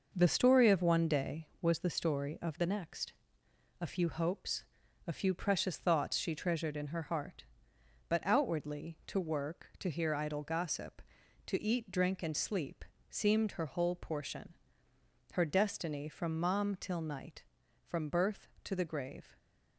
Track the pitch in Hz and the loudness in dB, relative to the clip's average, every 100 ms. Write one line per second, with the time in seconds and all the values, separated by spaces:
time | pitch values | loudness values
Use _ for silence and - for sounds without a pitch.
0 | _ 180 175 - 247 262 233 185 170 165 | _ 4 4 6 6 8 8 6 6 4
1 | 165 147 151 151 156 - 165 170 175 - | 4 2 0 -6 -10 -2 0 2 0 0
2 | 165 143 143 160 170 151 170 202 170 - | 0 0 -2 -4 -6 -2 0 0 -6 -10
3 | - _ _ _ _ _ _ _ 170 - | -10 _ _ _ _ _ _ _ -6 0
4 | 170 - 165 196 - - - _ _ _ | -2 2 -2 -2 -6 -8 -10 _ _ _
5 | - - 190 180 - 190 - - - 160 | -8 -2 -2 0 0 0 0 -2 2 2
6 | - - - 156 180 165 156 147 147 165 | 2 -2 -4 -2 -2 -2 -2 -4 -4 -6
7 | 151 160 147 - - - _ _ _ - | -2 -4 -4 -14 -20 -20 _ _ _ -20
8 | _ 165 - 233 208 160 147 147 151 160 | _ 0 2 2 2 -2 -2 -6 -8 -12
9 | - 196 165 151 143 170 - - 180 151 | -4 -4 -2 -2 -4 -8 -18 -6 -4 -2
10 | 160 147 151 151 147 165 175 - - - | -2 -2 -2 -4 -2 -2 -2 -6 -8 -14
11 | - - - - - - 208 240 - 180 | -20 -20 -20 -20 -4 -2 2 0 0 0
12 | 180 190 160 151 - 202 139 - - _ | 2 0 -2 -2 -2 -2 -2 -8 -18 _
13 | _ - 208 214 220 - 156 - 175 180 | _ 0 2 2 2 -2 -4 0 0 0
14 | - 151 139 135 - - _ _ _ _ | -4 -6 -4 -10 -12 -18 _ _ _ _
15 | _ _ _ - 165 185 208 - 160 143 | _ _ _ 0 2 4 2 0 -4 -4
16 | 147 - 170 160 175 202 208 196 - 175 | -8 -4 -2 0 0 2 0 -2 -4 -4
17 | 160 143 - - - _ _ _ _ 165 | -2 -6 -8 -16 -20 _ _ _ _ -4
18 | 151 175 190 202 - - - 180 170 151 | 0 0 0 -2 -16 -18 -6 -4 -2 -4
19 | 131 - - - _ _ _ | -6 -10 -16 -20 _ _ _